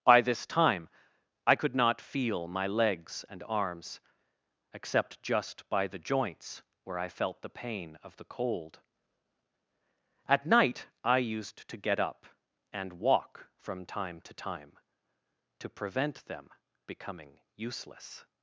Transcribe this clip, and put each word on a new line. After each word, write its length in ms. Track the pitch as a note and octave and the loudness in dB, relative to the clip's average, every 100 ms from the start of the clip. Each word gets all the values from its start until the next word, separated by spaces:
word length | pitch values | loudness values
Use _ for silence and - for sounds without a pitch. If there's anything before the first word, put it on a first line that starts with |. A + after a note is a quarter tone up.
By 180 | - B2 | 10 8
this 240 | A#2+ A#2+ | 8 -2
time 440 | - E3 D#3+ F#2 E2 _ _ _ _ _ | 0 4 4 4 -4 _ _ _ _ _
I 100 | - | 2
could 220 | C3+ D3 | 4 2
not 260 | B2+ A#2+ A#2+ | 4 2 2
feel 460 | - C#3 A#2+ F#2+ E2+ | -4 -2 0 0 -2
my 200 | F#2 G2 | -2 0
legs 580 | G#2+ A2+ F2 E2 - - | 2 2 2 -8 -14 -12
and 140 | F#2+ E2+ | -14 -4
arms, 540 | G#2+ F#2+ E2+ - - _ _ _ _ _ _ _ | -2 -2 -6 -12 -16 _ _ _ _ _ _ _
except 480 | - - A#2 - - | -14 0 0 0 -10
just 480 | - A2+ - - - | -2 -2 -2 -14 -2
by 180 | G2+ G2 | 0 0
the 120 | F#2 | -4
joints 640 | - C3+ A2 D#2+ - - _ _ | -2 0 0 -6 -16 -16 _ _
where 160 | - F2+ | -8 -6
I 100 | F2+ | -6
felt 320 | - G2 - | -2 -4 -4
the 80 | G#2 | -12
pain 500 | - B2 G#2+ E2 D#2 | -10 -8 -6 -8 -14
of 140 | F#2 - | -18 -18
the 80 | |
cold. 540 | - - B2 G2 D#2+ - _ _ _ _ _ _ _ _ _ _ _ _ _ _ - | -16 -4 -2 -2 -6 -16 _ _ _ _ _ _ _ _ _ _ _ _ _ _ 2
At 180 | C#3 | 2
night 420 | D#3 A#3 D3 - - _ | 6 6 6 0 -16 _
I 160 | A#2 B2+ | 2 2
used 480 | A#2+ A2 G#2 - - | 2 -4 -6 -14 -14
to 80 | A2 | -4
get 220 | G#2 G2+ | 0 2
up 280 | F2 - - _ _ _ _ | 0 -4 -20 _ _ _ _
and 220 | G#2 F#2+ | -8 -8
walk 560 | F2 A#2 A#2 - - - _ | -2 2 2 2 -20 -20 _
from 280 | - F#2 | -8 -8
time 360 | F2+ G#2+ F#2 E2+ | -6 -6 -6 -8
to 120 | - | -16
time 460 | - G2+ E2+ D2 _ _ _ _ _ _ _ _ _ | -10 -8 -8 -10 _ _ _ _ _ _ _ _ _
to 100 | A2 | -14
prevent 560 | - G2+ G#2+ D3 - - | -8 -4 -2 -2 -4 -12
them 220 | D2+ C#2 - _ _ - | -12 -12 -20 _ _ -14
becoming 540 | - - F2 D2 D2 _ | -10 -10 -12 -16 -20 _
useless. 680 | - A#2 - - - - - - _ | -10 -8 -8 -12 -16 -18 -18 -20 _